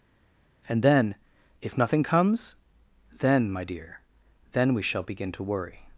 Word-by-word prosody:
"And 115 -1 0
then, 135 -8 +5 0.5
if - - -9
nothing 155 -1 +3
comes?" 185 - +2 0.6
"Then, 130 -7 +2
my 90 -1 -6
dear, 85 -2 -12 0.5
then 125 +1 +3
we 110 - -1
shall 95 +1 -1
begin 95 0 -8
to 95 - -9
worry." 95 -3 -7
110 Hz, 140 wpm, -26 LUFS, 95-135 Hz, 0.6 s, then